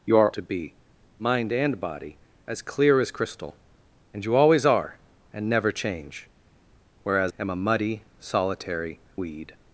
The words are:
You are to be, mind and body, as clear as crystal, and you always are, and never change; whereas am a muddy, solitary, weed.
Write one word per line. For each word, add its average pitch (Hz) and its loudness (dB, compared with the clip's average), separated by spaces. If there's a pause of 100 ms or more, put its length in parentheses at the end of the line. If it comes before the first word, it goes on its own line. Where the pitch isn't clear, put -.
You 110 6
are 107 6
to 101 -8
be, 87 -8 (440)
mind 117 -2
and 131 -2
body, 78 -10 (280)
as 117 -8
clear 143 2
as 123 -2
crystal, - -8 (560)
and 101 -10
you 113 0
always 147 6
are, 101 2 (340)
and 107 -4
never 110 2
change; 82 -8 (760)
whereas 95 0
am 101 -4
a 92 -4
muddy, 107 -2 (160)
solitary, 90 -4 (200)
weed. 78 -10 (200)